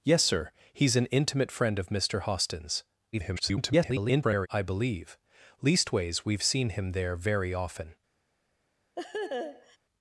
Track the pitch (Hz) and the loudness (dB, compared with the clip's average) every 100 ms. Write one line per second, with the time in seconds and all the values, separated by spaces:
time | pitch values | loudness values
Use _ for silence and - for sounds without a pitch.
0 | 135 160 - 90 78 _ - - 139 120 | 4 4 4 0 -2 _ -20 0 4 4
1 | 123 131 151 135 131 - 117 98 92 101 | 4 2 2 0 -2 0 0 0 -2 -2
2 | - 104 110 95 - 85 76 - - _ | 0 -2 -2 -2 -2 -4 -6 -8 -8 _
3 | _ 110 92 90 - 98 - 156 165 - | _ -6 -4 -4 0 0 4 2 4 0
4 | 104 139 117 101 95 104 95 95 127 90 | 2 2 4 2 0 -2 -2 -2 -2 -4
5 | 82 - _ _ - _ 135 180 - 104 | -8 -20 _ _ -20 _ 2 2 2 0
6 | 87 85 - 104 - 135 120 98 92 92 | 0 -4 -2 -2 0 0 -2 -2 -2 -2
7 | 90 87 98 104 92 90 90 - 82 - | -2 -2 0 0 0 -4 -4 -8 -14 -16
8 | _ _ _ _ _ _ _ _ _ - | _ _ _ _ _ _ _ _ _ -14
9 | - 415 370 254 320 139 - _ _ _ | -10 -8 -6 -6 -8 -12 -20 _ _ _